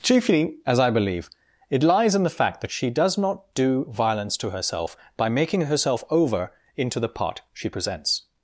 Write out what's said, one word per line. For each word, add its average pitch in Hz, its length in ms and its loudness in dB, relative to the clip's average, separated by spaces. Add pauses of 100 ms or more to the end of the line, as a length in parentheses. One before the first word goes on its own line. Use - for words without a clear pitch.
Chiefly, 170 640 4
as 127 140 4
I 123 120 4
believe, 98 380 0 (420)
it 135 120 2
lies 196 320 4
in 196 80 2
the 165 140 -2
fact 104 240 0
that - 100 -8
she - 180 -4
does 170 300 0
not 196 240 -2 (120)
do 262 320 0
violence 107 520 -2
to 110 120 -6
herself 92 440 -6 (220)
by 113 140 0
making 160 320 0
herself 139 480 -2
over 123 420 0 (240)
into 127 240 -4
the 110 80 -2
part - 320 -6 (140)
she - 160 -6
presents. 92 560 -6 (180)